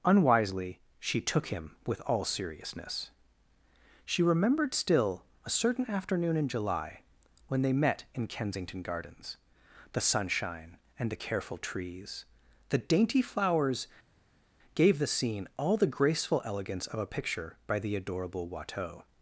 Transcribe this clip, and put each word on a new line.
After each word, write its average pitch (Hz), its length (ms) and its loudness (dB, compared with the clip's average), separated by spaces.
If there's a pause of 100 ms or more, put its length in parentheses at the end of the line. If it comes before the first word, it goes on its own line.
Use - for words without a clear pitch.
Unwisely, 113 760 4 (180)
she - 220 -2
took - 260 0
him 80 280 -8 (100)
with 110 220 -2
all 110 180 0
seriousness. - 840 -8 (920)
She - 200 0
remembered 226 500 4
still 110 520 2 (200)
a - 40 -10
certain 247 400 0
afternoon 180 460 0
in 151 120 2
July 95 540 -2 (480)
when 131 120 0
they 135 120 2
met 139 320 2 (100)
in 120 100 -2
Kensington 95 560 -6
Gardens; 85 560 -8 (560)
the 117 80 0
sunshine 87 760 -2 (180)
and 117 140 -2
the 104 100 -8
careful 95 380 -4
trees, 90 680 -8 (460)
the 143 80 0
dainty 214 440 4
flowers, 160 680 0 (880)
gave 160 240 6
the 147 80 0
scene 107 500 -2
all 175 200 2
the 208 100 4
graceful 147 580 2
elegance 101 440 -4
of 113 100 -6
a 104 80 -2
picture - 500 -6 (120)
by 104 100 2
the 101 160 -2
adorable 92 540 -4
Watteau. 87 560 -8 (180)